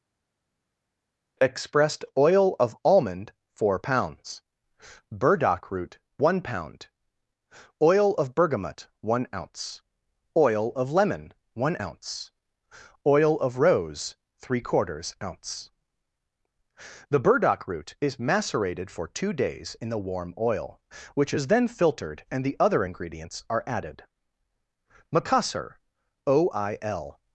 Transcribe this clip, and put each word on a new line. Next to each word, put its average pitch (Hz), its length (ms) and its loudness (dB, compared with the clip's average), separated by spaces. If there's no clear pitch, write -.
Expressed 147 640 0
oil 185 420 6
of 117 260 2
almond 113 460 2
four 98 240 2
pounds. 104 640 -4
Burdock 113 580 0
root 90 300 -8
one 175 260 2
pound. 85 460 -10
Oil 190 340 6
of 135 200 -2
bergamot 127 540 -2
one 120 300 -2
ounce. - 480 -12
Oil 113 380 2
of 131 180 -4
lemon 139 440 -2
one 143 280 -2
ounce. - 500 -12
Oil 151 320 4
of 123 180 -2
rose 104 580 2
three 123 240 -4
quarters 92 640 -4
ounce. - 480 -14
The 143 100 2
burdock 170 480 2
root 82 320 -8
is 139 200 -2
macerated 117 720 -2
for 85 160 -8
two 202 260 -6
days 85 480 -4
in 117 80 -8
the 107 160 -6
warm 90 320 -8
oil, 110 440 -4
which 143 180 0
is 139 140 -2
then 233 200 4
filtered 98 600 -2
and 131 160 -4
the 135 140 -2
other 175 260 2
ingredients 85 680 -10
are 113 160 -2
added. 87 380 -6
MACASSAR 170 680 -2
O 147 260 4
I 104 280 -4
L. 85 400 -8